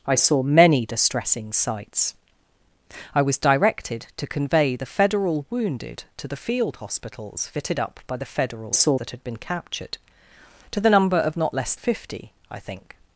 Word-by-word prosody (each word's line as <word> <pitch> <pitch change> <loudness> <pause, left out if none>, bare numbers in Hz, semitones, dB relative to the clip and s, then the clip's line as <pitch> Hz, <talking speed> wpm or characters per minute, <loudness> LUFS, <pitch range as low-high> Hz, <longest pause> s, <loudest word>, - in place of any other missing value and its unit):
I 135 - +3
saw 130 +1 +5
many 150 -2 +7
distressing 115 -1 +1
sights. 105 -1 0 1.0
I 145 - +5
was 140 -1 +1
directed 140 - +1
to 145 - -6
convey 145 -2 +1
the 135 - -8
Federal 195 - 0
wounded 165 - -5
to - - -9
the 140 - -7
Field 235 - -3
Hospitals - - -7
fitted - - -5
up - - -5
by 130 - -5
the 135 - -8
Federal 115 -5 -5
saw 140 -4 +5
that 120 - -7
had 125 +1 -14
been 120 -2 -8
captured 175 +8 -7 0.7
to 205 - -3
the 225 +1 +5
number 190 -3 +5
of 155 0 0
not 160 -5 -1
less 130 -1 -2
fifty, 235 -2 -6 0.2
I - - -11
think. - - -14
140 Hz, 165 wpm, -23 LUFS, 125-175 Hz, 1.0 s, many